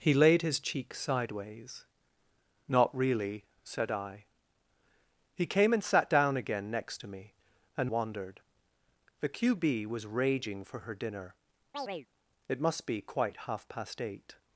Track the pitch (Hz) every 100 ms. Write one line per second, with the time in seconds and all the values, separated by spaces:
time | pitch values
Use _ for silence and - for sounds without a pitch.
0 | 160 139 151 165 165 143 - 143 - -
1 | - 131 117 104 101 107 120 - - _
2 | _ _ _ _ _ _ - 127 117 127
3 | 131 117 101 104 _ _ - - 113 104
4 | 98 101 - _ _ _ _ _ _ _
5 | _ _ _ - 175 190 202 226 - 180
6 | - 147 143 135 110 107 101 113 - -
7 | 107 98 95 _ _ _ _ - 127 113
8 | 110 104 95 98 _ _ _ _ _ _
9 | _ _ 143 - 240 208 160 117 107 117
10 | 104 113 135 135 113 98 95 120 110 98
11 | 113 101 92 _ _ _ _ 285 240 180
12 | 123 _ _ _ - 131 160 - - 110
13 | - - 110 - - - - - 107 -
14 | 117 98 - - _